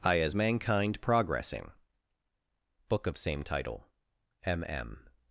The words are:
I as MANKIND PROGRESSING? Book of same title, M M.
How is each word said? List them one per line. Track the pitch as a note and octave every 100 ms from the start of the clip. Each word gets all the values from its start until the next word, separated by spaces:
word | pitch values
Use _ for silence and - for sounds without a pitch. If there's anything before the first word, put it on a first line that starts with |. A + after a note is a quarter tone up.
I | F#2 F2
as | D#2+
MANKIND | G2+ A2 A#2 - G#2 G#2 G#2+
PROGRESSING? | - A#2 A#2 B1 - - G1+ - _ _ _ _ _ _ _ _ _ _ _
Book | G#2+ -
of | D#2
same | - D2
title, | - C#2+ B1+ G#1+ - _ _ _ _ _
M | F#2+ F2 -
M. | D2 A#1 G#1+ - _ _